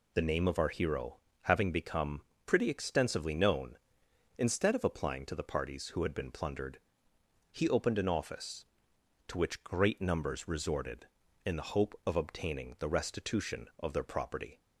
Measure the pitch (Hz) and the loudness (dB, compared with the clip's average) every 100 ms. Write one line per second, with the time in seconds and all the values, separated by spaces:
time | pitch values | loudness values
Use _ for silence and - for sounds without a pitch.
0 | _ - 80 80 90 87 78 - 80 67 | _ 0 2 2 2 2 0 0 0 0
1 | 62 - _ _ - 92 98 82 - 82 | -4 -12 _ _ 2 4 4 0 -2 -2
2 | 73 73 - _ - 185 233 143 - 143 | 0 -4 -10 _ 2 2 2 -2 0 2
3 | 120 90 78 78 101 71 64 60 _ _ | 4 0 -2 4 4 4 -4 -14 _ _
4 | _ _ _ - 117 - 196 247 90 - | _ _ _ -2 0 2 2 4 0 0
5 | 76 67 69 78 78 73 69 69 - - | -4 -4 -6 -6 -2 -2 -2 -6 -6 -2
6 | 78 69 65 - 76 65 65 - _ _ | -2 -2 -8 -6 -6 -4 -8 -10 _ _
7 | _ _ _ _ _ - 165 120 - 104 | _ _ _ _ _ -2 2 4 4 2
8 | 92 82 - - - - - _ _ _ | 2 0 -2 -10 -10 -12 -16 _ _ _
9 | _ _ - 90 82 - - 90 101 - | _ _ -8 0 0 -2 -6 2 4 4
10 | 90 85 71 67 - 78 80 73 64 57 | 0 0 0 -6 -4 -4 0 -2 -4 -10
11 | - _ _ _ 101 82 - 104 104 - | -16 _ _ _ -4 -4 0 2 2 0
12 | - 82 76 - 87 69 64 - 78 80 | 0 0 -2 -6 -6 -4 -8 -6 0 0
13 | - - - 107 - 62 57 - 80 73 | 0 -8 -2 -2 -2 -8 -10 -8 -2 -2
14 | 67 - 65 - - - _ _ | -2 -4 -4 -6 -8 -14 _ _